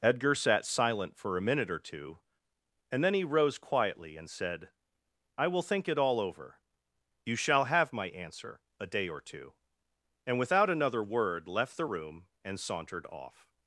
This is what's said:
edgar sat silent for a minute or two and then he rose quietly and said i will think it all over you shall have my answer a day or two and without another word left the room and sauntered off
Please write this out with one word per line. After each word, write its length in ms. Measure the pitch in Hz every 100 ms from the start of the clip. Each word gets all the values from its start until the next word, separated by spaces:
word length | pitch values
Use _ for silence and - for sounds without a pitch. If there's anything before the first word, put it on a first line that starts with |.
edgar 320 | 113 123 139
sat 320 | 139 127 104
silent 500 | - - 117 107 87 -
for 200 | 104 90
a 40 |
minute 280 | 101 143 95
or 80 | 80
two 400 | - 78 71 - _ _ _ _ _ _ _
and 120 | 131
then 100 | 180
he 100 | 202
rose 320 | 170 156 147 -
quietly 580 | - 135 104 - 82
and 140 | 78 80
said 400 | - 90 85 78 _ _ _ _ _ _ -
i 100 | 160
will 140 | 180
think 280 | 170 196 185
it 100 | 147
all 220 | 135 117
over 400 | 98 82 65 - _ _ _ _ _ _
you 100 | -
shall 300 | 117 - 143
have 260 | 127 170 156
my 180 | 117 95
answer 520 | 82 85 - 113 - _ _
a 80 | 98
day 220 | 107 92
or 100 | 73
two 360 | - 71 65 _ _ _ _ _ _ _
and 140 | - 123
without 300 | 123 185 202
another 340 | 165 139 120
word 440 | 101 117 104 85 82
left 280 | 95 131
the 100 | -
room 440 | 156 92 78 82 87 _
and 160 | 98 95
sauntered 480 | - 87 80 90 -
off 400 | 76 65 - _ _